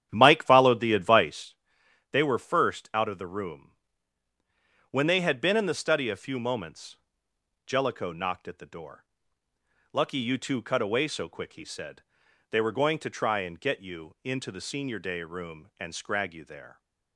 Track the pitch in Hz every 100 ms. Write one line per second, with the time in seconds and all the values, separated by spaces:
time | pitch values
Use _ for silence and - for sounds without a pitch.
0 | _ 104 131 160 - 131 131 113 117 104
1 | 87 113 80 - - _ _ _ _ _
2 | _ 135 151 113 - 175 113 - - 110
3 | 110 92 92 98 92 71 73 _ _ _
4 | _ _ _ _ _ _ _ _ _ 131
5 | 151 185 175 135 165 220 190 147 - 156
6 | 123 98 - 131 120 123 80 - - -
7 | _ _ _ _ _ _ - 131 135 -
8 | 92 82 92 90 - - 78 85 76 -
9 | _ _ _ _ _ _ _ _ _ 127
10 | 160 139 117 131 - 131 - 131 104 120
11 | 151 - 82 - 85 - 85 - 78 67
12 | _ _ _ _ _ 110 110 107 147 160
13 | 117 - 117 104 90 85 135 127 92 85
14 | 78 - 127 131 123 92 - 143 139 107
15 | 90 87 80 90 85 80 87 _ 85 -
16 | - 104 95 80 76 73 65 - _ _
17 | _